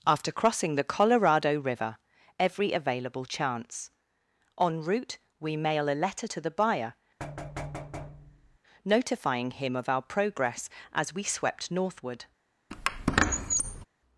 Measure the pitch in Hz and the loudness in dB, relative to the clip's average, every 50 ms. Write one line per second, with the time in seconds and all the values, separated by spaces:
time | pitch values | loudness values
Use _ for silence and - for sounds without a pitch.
0 | _ 156 151 143 - 165 - - - 226 226 - - 165 147 139 139 - - - | _ 4 4 4 2 -6 -2 4 4 4 4 4 -2 0 0 0 0 0 4 4
1 | 202 226 247 240 202 165 151 156 156 147 147 151 135 135 123 - 110 110 110 _ | 6 6 8 6 8 6 6 6 4 4 2 2 0 -2 -2 0 -2 -4 -4 _
2 | _ _ _ _ - - _ - 180 185 - - 202 196 - 170 139 139 123 127 | _ _ _ _ -20 -20 _ 0 0 0 2 0 0 0 0 0 0 0 -2 0
3 | 123 127 - 135 127 123 - - 151 135 120 117 - _ - - - - _ _ | -4 -6 -6 -6 -8 -6 -4 -2 0 0 -2 -4 -6 _ -12 -14 -14 -14 _ _
4 | _ _ _ _ _ _ _ _ _ _ _ - 180 175 160 160 151 165 196 247 | _ _ _ _ _ _ _ _ _ _ _ 0 0 0 0 -2 -2 0 -2 -2
5 | 262 - - - _ _ _ _ 156 156 156 151 156 156 156 151 147 147 143 147 | -2 -6 -12 -14 _ _ _ _ -4 -4 -2 0 0 2 2 2 2 2 2 2
6 | 170 196 - - - 214 - 170 151 160 151 - 214 226 208 143 113 113 - _ | 0 -2 -2 -6 -10 -8 -8 -6 -6 -4 0 2 2 2 2 0 -2 -6 -8 _
7 | _ _ _ _ - - - - - - - - - - - - - - - - | _ _ _ _ -12 -10 -10 -10 -12 -10 -8 -8 -8 -8 -8 -10 -10 -10 -10 -12
8 | - - - - - - - _ _ _ _ _ _ _ - - _ 190 208 240 | -12 -12 -14 -18 -20 -20 -20 _ _ _ _ _ _ _ -20 -10 _ 2 2 4
9 | 254 - 262 - - 143 127 123 123 127 123 - 135 131 127 127 120 - 131 131 | 4 0 -4 -2 0 0 0 0 -2 -4 -4 -4 -4 -2 -2 -2 0 0 0 0
10 | 131 _ - 202 202 208 196 - 131 120 120 - - - - - - - - - | -2 _ -2 0 0 0 0 0 0 0 0 -4 -12 -12 -14 -18 -18 -4 -2 -2
11 | 156 - 151 190 208 - - - - 131 - - - - 175 180 185 185 - - | -2 -2 -4 -6 -4 -4 -4 0 0 -2 -2 -2 -8 -4 -2 -2 -2 -2 -4 -8
12 | - 123 123 117 - _ _ _ _ _ _ _ _ _ - - - - - - | -10 -10 -10 -10 -14 _ _ _ _ _ _ _ _ _ -16 -4 -4 -4 -4 0
13 | - - - - - - - - - - - - - - - - - _ _ _ | -2 2 2 4 2 2 0 -4 -2 0 0 0 0 -2 -6 -12 -16 _ _ _
14 | _ _ _ | _ _ _